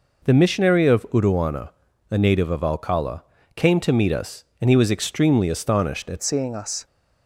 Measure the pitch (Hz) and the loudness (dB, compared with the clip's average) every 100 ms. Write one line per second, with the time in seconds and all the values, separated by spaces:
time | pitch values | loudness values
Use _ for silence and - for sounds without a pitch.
0 | _ _ - 131 175 - 185 175 160 117 | _ _ 2 4 4 2 2 4 4 2
1 | - 117 101 90 82 69 - _ _ _ | 2 0 2 0 -2 -4 -12 _ _ _
2 | _ 107 101 95 82 80 80 78 - 87 | _ 0 2 2 0 -2 -2 -4 -4 -4
3 | 67 62 _ _ _ - 165 175 - 120 | -4 -10 _ _ _ -2 0 0 0 0
4 | 98 71 - - _ _ 123 127 107 107 | 0 -2 -6 -16 _ _ 2 4 4 0
5 | - - 156 131 90 80 - 104 85 69 | -4 0 2 2 0 -2 -2 -2 -2 -6
6 | - 90 - 143 131 113 101 - - _ | -10 -8 -6 -6 -6 -10 -10 -12 -14 _
7 | _ _ | _ _